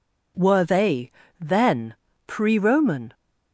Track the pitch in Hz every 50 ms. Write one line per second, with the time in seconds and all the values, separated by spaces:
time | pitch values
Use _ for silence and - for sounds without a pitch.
0 | _ _ _ _ _ _ _ - 175 208 202 190 180 - 185 185 214 208 147 123
1 | 120 - _ _ - _ _ _ 170 143 180 208 247 240 156 120 110 113 - _
2 | _ _ _ _ _ - - - 214 214 220 214 185 214 254 311 311 233 151 131
3 | 117 113 - _ _ _ _ _ _ _